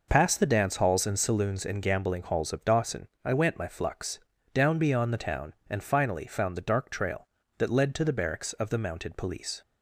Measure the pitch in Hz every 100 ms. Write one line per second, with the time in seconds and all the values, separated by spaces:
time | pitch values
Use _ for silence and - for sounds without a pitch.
0 | _ 143 180 - 170 113 98 - 95 92
1 | 107 98 - 110 101 95 - 101 98 95
2 | 95 90 - 85 78 78 - 113 113 -
3 | - _ - 131 165 - 87 - 80 -
4 | - - _ _ _ 127 143 165 156 127
5 | 117 117 - 69 78 - _ 104 - 143
6 | 135 82 - - 95 90 90 113 - -
7 | 92 - - _ _ _ - 123 139 -
8 | 156 123 85 78 - - 107 117 101 82
9 | 85 - 92 85 - - _ _